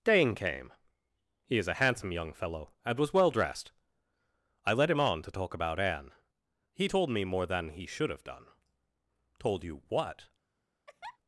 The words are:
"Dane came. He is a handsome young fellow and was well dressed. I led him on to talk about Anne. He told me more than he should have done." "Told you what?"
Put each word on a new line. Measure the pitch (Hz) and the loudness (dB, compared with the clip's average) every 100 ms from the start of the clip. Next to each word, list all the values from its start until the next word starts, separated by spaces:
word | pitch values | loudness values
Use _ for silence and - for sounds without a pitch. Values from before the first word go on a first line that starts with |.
"Dane | - 208 135 | 6 6 6
came. | 101 92 65 64 - _ _ _ _ _ _ | 2 -2 -4 -12 -20 _ _ _ _ _ _
He | _ 117 | _ 0
is | 90 | 0
a | |
handsome | 85 135 120 95 | 2 2 2 -4
young | 85 80 | -6 -6
fellow | - 90 80 76 _ | -6 -6 -6 -10 _
and | 120 120 | -6 -2
was | 147 | 2
well | 196 180 | 4 4
dressed. | 113 82 - - _ _ _ _ _ _ _ _ _ | 4 0 -4 -14 _ _ _ _ _ _ _ _ _
I | - | 0
led | 113 156 | 2 4
him | 143 | 4
on | 139 80 | 2 0
to | - | -4
talk | 95 92 | -6 -6
about | 82 82 82 | -2 -2 2
Anne. | 98 78 69 - _ _ _ _ _ | 0 0 -8 -20 _ _ _ _ _
He | - 190 | -4 0
told | 196 165 | 2 2
me | 110 | 0
more | 92 92 | 0 0
than | 90 90 82 | 0 -2 -4
he | 80 | -10
should | 90 - 151 | -12 -4 -4
have | 73 | -4
done." | - - - _ _ _ _ _ _ _ _ _ | -12 -16 -20 _ _ _ _ _ _ _ _ _
"Told | 117 95 | -4 -4
you | 87 73 _ | -6 -12 _
what?" | 131 123 - - _ _ _ _ _ - _ 880 988 | -4 -4 -10 -20 _ _ _ _ _ -20 _ -18 _